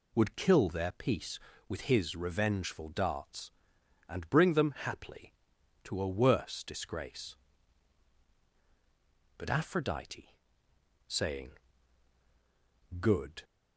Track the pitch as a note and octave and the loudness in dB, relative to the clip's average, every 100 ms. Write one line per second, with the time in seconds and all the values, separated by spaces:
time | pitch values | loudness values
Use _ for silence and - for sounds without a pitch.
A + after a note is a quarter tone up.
0 | _ A2+ A2 - - F3 F#2+ E2 F2 - | _ 2 2 2 4 6 6 0 -4 -2
1 | - F2+ - - - - _ F#2 - A#2+ | -2 -2 -4 -12 -16 -20 _ -8 2 2
2 | D#2+ E2+ F2 E2+ G#2+ G2 F2 - D#2 D#2 | 2 -4 -4 0 0 0 -2 -8 -8 -2
3 | F#2 C#2+ - - - _ _ _ _ _ | -2 -2 -8 -14 -16 _ _ _ _ _
4 | - F2 E2+ C#3+ F#3 D#3 D#3 - - - | -10 -8 4 6 6 4 0 -2 -8 -8
5 | - - - _ _ _ _ _ - F#2 | -12 -16 -18 _ _ _ _ _ -8 -4
6 | F#2+ F#2+ C3 A2+ - - - - - E2 | -2 4 4 4 0 -12 -10 -10 -8 -8
7 | C#2 - - - _ _ _ _ _ _ | -8 -12 -14 -16 _ _ _ _ _ _
8 | _ _ _ _ _ _ _ _ _ _ | _ _ _ _ _ _ _ _ _ _
9 | _ _ _ - - C#3+ - F#3 B2 C#2+ | _ _ _ -10 -2 -2 -2 -4 -2 -6
10 | C2+ - - _ _ _ _ _ _ _ | -8 -16 -18 _ _ _ _ _ _ _
11 | _ - F2+ C#2 B1+ - _ _ _ _ | _ -4 -2 -4 -10 -18 _ _ _ _
12 | _ _ _ _ _ _ _ _ _ F2 | _ _ _ _ _ _ _ _ _ 0
13 | F2 F2 C#2 - - _ _ | 4 4 2 -14 -20 _ _